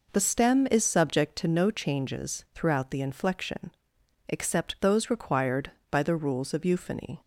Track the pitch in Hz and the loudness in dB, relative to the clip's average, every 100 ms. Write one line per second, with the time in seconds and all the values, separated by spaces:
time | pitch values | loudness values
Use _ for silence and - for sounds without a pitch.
0 | _ 202 - - 240 262 262 220 - 180 | _ 0 0 2 4 4 4 2 4 4
1 | 156 156 151 - 165 165 196 226 - 143 | 4 2 0 0 0 2 2 0 -2 -2
2 | 135 - 67 - - - 165 139 131 139 | -2 -6 -6 -10 -12 -2 0 0 -2 -4
3 | 135 - 190 185 - - - _ _ _ | -4 -2 -2 -2 -8 -8 -10 _ _ _
4 | _ _ - 160 - 170 - - 196 214 | _ _ -8 -6 -2 -2 -2 0 2 2
5 | - 226 - 135 131 131 139 _ _ 143 | 0 -6 -2 0 0 -2 -4 _ _ 0
6 | 147 165 147 127 139 156 180 180 - - | 0 0 -2 -2 -2 -2 0 -2 -4 -8
7 | - - | -8 -12